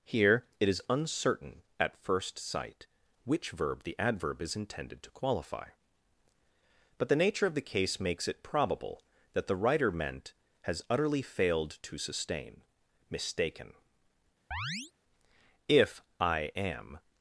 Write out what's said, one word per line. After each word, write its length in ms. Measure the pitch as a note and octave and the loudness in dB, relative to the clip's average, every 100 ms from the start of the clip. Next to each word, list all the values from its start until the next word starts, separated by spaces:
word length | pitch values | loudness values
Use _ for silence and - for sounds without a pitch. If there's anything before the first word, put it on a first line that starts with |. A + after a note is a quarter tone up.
Here 420 | - A#2+ G2+ A#2 - _ | -2 4 6 6 2 _
it 80 | G2 | 2
is 140 | F#2 - | 2 0
uncertain 720 | C3 D#3+ - - - C#2+ B1+ _ - | 0 0 0 0 0 -6 -16 _ -2
at 180 | E2 - | -2 -2
first 420 | - F#2 - - | 0 0 0 -10
sight 480 | - D#2 - - - _ _ _ | -8 -6 -8 -14 -20 _ _ _
which 280 | A#2 - - | -4 -4 -4
verb 320 | E2+ D2+ C2+ | -4 -2 -2
the 120 | - - | -8 -2
adverb 420 | A2 G#2 D#2 C2+ | -2 0 -4 -4
is 140 | E2+ | -6
intended 480 | G#2 G#2 - C2 B1+ | -6 -8 -10 -10 -14
to 80 | - | -18
qualify; 580 | - C3 G#2+ D2 - - _ _ _ _ _ _ _ _ _ _ _ _ _ | -6 -2 -2 -2 -10 -10 _ _ _ _ _ _ _ _ _ _ _ _ _
but 120 | B2 | 2
the 80 | D3 | 4
nature 280 | F#3+ - G3 | 4 2 0
of 80 | |
the 80 | D3 | 0
case 380 | - G2+ F#2+ - | -2 0 0 0
makes 300 | F#2 E2+ - | -2 -2 -4
it 120 | - | -6
probable 600 | - D3+ A2+ D#2 G#1 G1+ _ _ _ | -4 -2 0 -2 -4 -12 _ _ _
that 120 | F#2+ - | -4 0
the 120 | F#2 | 2
writer 340 | A2 D3+ A#2+ | 2 4 2
meant 400 | E2+ C#2+ C2 - _ _ _ | 2 -4 -6 -14 _ _ _
"has 240 | - E2+ - | -6 -6 0
utterly 320 | B2+ D3+ C#3+ | 0 2 0
failed 560 | B2+ - F#2 E2 D#2 - | -2 2 2 4 0 -8
to 160 | - D2 | -12 -10
sustain." 640 | - - - D#2+ A#1 G#1 _ _ _ _ _ | -8 -8 -4 -6 -6 -18 _ _ _ _ _
MISTAKEN. 640 | D#2+ - - E2 - - - _ _ _ _ _ _ _ A#5 C6+ - - _ _ _ _ _ _ _ - | -6 -4 0 -2 -2 -18 -20 _ _ _ _ _ _ _ -8 -8 -10 -14 _ _ _ _ _ _ _ 6
"If 320 | C#3+ G#2 - _ _ | 6 6 0 _ _
I 320 | F2 D#2+ D2+ F2+ | 2 2 -2 -2
am 420 | G2 - G#1 D2 _ _ | -4 -4 -12 -18 _ _